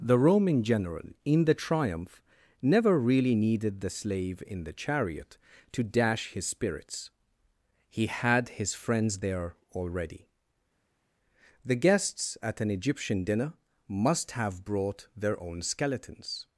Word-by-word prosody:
The 125 +1 +6
Roman 165 - +6
general 100 -8 -1 0.2
in 155 +3 +5
the 155 - +7
triumph 125 - -2 0.4
never 205 - +6
really 125 -1 +4
needed 110 -2 +1
the 95 -3 -4
slave 95 -2 -4
in 95 -5 -8
the 75 -1 -11
chariot 130 - -3 0.4
to 125 - -1
dash 115 0 +1
his - - -4
spirits - - -5 0.8
he 110 0 -1
had 120 +1 +2
his 105 -4 -2
friends 110 -4 0
there 90 -4 -4 0.2
already; 90 -2 -6 1.4
the 125 0 +1
guests 195 +8 +3
at 110 -2 -5
an 110 -1 0
Egyptian 100 -1 -1
dinner 120 - -1 0.3
must 105 +11 +1
have 100 -6 -4
brought 100 -1 -3
their 105 -2 -2
own 85 0 -9
skeletons. 130 - -4
110 Hz, 130 wpm, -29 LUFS, 95-130 Hz, 1.4 s, the